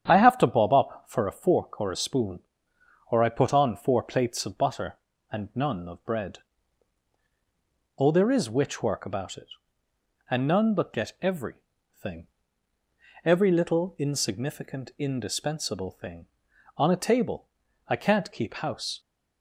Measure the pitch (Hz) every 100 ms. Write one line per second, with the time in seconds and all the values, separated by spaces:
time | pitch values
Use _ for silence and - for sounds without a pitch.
0 | - 180 240 - 151 123 104 139 - -
1 | _ - 98 - - 135 - - 143 90
2 | - 135 104 87 _ _ _ _ _ _
3 | _ 117 117 - 127 143 139 98 - 120
4 | - 135 120 - 107 - 139 - 87 -
5 | _ _ _ 110 101 120 143 98 87 87
6 | - 110 92 - _ _ _ _ _ _
7 | _ _ _ _ _ _ _ _ _ -
8 | 139 165 214 269 117 113 139 - 117 90
9 | 104 101 92 - - - _ _ _ _
10 | _ _ _ 123 135 185 226 185 160 -
11 | 107 _ 185 180 104 - _ _ _ _
12 | 104 82 - _ _ _ _ _ _ _
13 | - - 160 175 202 170 170 165 185 -
14 | 143 139 - 95 135 - 131 135 123 -
15 | 143 131 104 - 147 156 - 98 92 -
16 | 95 85 87 _ _ _ - - 147 180
17 | - 247 160 80 _ _ _ _ - 120
18 | - 208 - - 110 - 151 - - -
19 | _ _ _ _